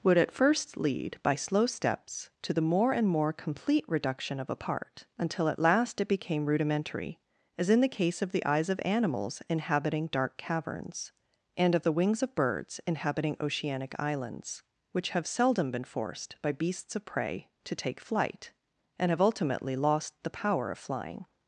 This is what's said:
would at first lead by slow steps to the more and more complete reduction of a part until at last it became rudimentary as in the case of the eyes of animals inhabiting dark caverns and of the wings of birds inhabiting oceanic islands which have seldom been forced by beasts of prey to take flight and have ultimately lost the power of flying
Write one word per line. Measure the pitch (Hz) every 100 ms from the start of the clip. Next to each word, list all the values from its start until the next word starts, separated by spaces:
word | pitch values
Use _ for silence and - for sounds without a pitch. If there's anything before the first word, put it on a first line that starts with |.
would | 262 262
at | -
first | - 269 302 - -
lead | 156 123 - -
by | 143
slow | 139 - 196
steps | 240 - 123 - - - - _
to | -
the | 160
more | 160 175 247
and | 240 208
more | 160 151
complete | - - 143 - 294 -
reduction | 156 135 131 - 139
of | 131
a |
part | 120 - 147 - - - -
until | 170 - 160
at | -
last | 165 202 240 -
it | 202
became | 196 - 151
rudimentary | 147 151 151 151 156 - 82 - _ _ _ -
as | 185
in | 226
the | 262
case | - 170 -
of | 190
the | 185
eyes | - 147 165
of | 190
animals | 180 214 208 117 101 - -
inhabiting | 160 - 147 151 156 160
dark | 135 131 -
caverns | - 165 - - - - - _ _ _ _
and | - 180
of | 170
the | 165
wings | 156 185 220
of | 254
birds | - 131 87 - - -
inhabiting | 156 151 147 151 -
oceanic | 147 - 151 135 131 -
islands | 147 143 120 - - - _ _ _
which | 180 -
have | 180 156
seldom | - 247 233 139
been | 120
forced | 127 135 107 - - -
by | 151
beasts | 143 170 185 -
of | 214
prey | - - 110 82 - _
to | -
take | - 135 -
flight | - 214 147 - - _ _ _ _ -
and | 180
have | 165
ultimately | 202 233 151 127 135
lost | 131 147 151 - _
the | 165
power | - 208 160 110
of | 87
flying | - 131 80 - 180 _